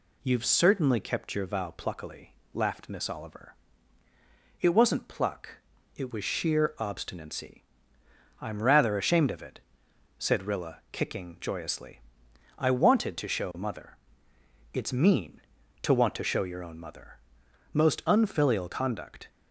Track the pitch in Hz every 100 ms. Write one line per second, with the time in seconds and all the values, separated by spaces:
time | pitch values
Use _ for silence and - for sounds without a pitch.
0 | _ _ 127 123 - - 175 208 147 120
1 | - 113 - 101 92 98 90 - - 98
2 | 87 80 - _ _ 113 107 - - 95
3 | - 80 80 - - - _ _ _ _
4 | _ _ _ _ _ _ 175 175 233 143
5 | - - 117 71 - - _ _ _ -
6 | 131 110 - - 160 156 151 - 104 98
7 | - 90 78 - - - _ _ _ _
8 | _ _ _ _ 120 107 117 147 117 104
9 | - 170 139 87 73 - _ _ _ _
10 | _ _ - 107 95 98 85 82 _ -
11 | - 104 87 82 - 92 80 - 64 -
12 | - _ - - _ - 131 127 180 262
13 | 107 87 101 - 98 85 104 78 - -
14 | _ _ _ _ _ _ - 135 - 123
15 | 175 143 80 - _ _ _ _ - 123
16 | 117 - - 113 92 90 85 80 82 69
17 | - - _ - _ _ _ 147 156 -
18 | - 208 220 - 143 107 87 - 131 98
19 | - - - _ _